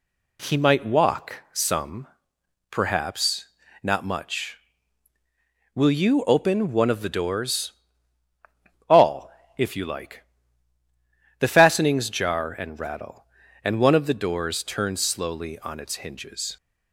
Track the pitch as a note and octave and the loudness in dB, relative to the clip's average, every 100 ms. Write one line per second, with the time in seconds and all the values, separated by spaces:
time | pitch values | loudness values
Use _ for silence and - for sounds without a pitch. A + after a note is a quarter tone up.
0 | _ _ _ _ - D3 C#3+ C#3+ G#2+ C3+ | _ _ _ _ -4 2 4 4 2 4
1 | D3 - - - _ - - E2 C#2+ G2 | 4 0 -10 -20 _ -6 -2 -2 -4 -14
2 | C3+ _ _ _ _ _ _ - G2 F2 | -16 _ _ _ _ _ _ -4 -2 -2
3 | D2+ - - - - _ _ - G2+ G2+ | -4 -4 -4 -4 -12 _ _ -10 -4 -2
4 | F#2+ F2 - - - - _ _ _ _ | -2 -8 -6 -10 -10 -16 _ _ _ _
5 | _ _ _ _ _ _ _ C3 C#3+ C#3+ | _ _ _ _ _ _ _ 0 2 4
6 | G3+ C#4 - C#3 F#3+ G3+ G3+ A2+ A#2 A2 | 2 2 4 2 2 -2 0 2 2 0
7 | G2+ F#2 F2 G2 B2+ - - _ _ _ | -4 -4 -2 -4 -4 -6 -8 _ _ _
8 | _ _ _ _ _ _ _ _ _ E3 | _ _ _ _ _ _ _ _ _ 8
9 | E2+ C#2 - - _ - B2+ F#2+ E2+ C#2 | 8 2 -14 -20 _ -4 -4 -4 -6 -8
10 | C#2+ - _ _ _ _ _ _ _ _ | -12 -20 _ _ _ _ _ _ _ _
11 | _ _ _ _ B2+ E3 E3 - D3+ C#3 | _ _ _ _ 4 8 8 6 0 0
12 | A2+ - F2+ E2 D#2+ E2 F2 D#2 D2+ D2 | -4 -4 -2 -2 -4 -8 -12 -8 -10 -8
13 | - - _ _ _ _ G#2 A2 B2+ D#3 | -14 -18 _ _ _ _ -4 2 4 4
14 | D3 A#2 F#2+ F2 E2+ E2 - - G2+ F#2+ | 0 -4 -2 -4 -4 -6 -8 -4 -4 -2
15 | - - E2+ E2 E2 D#2+ E2 D2+ D2 - | -6 -4 -6 -6 -10 -10 -12 -12 -12 -12
16 | D#2+ C#2 - - - - _ _ _ | -12 -14 -16 -12 -12 -12 _ _ _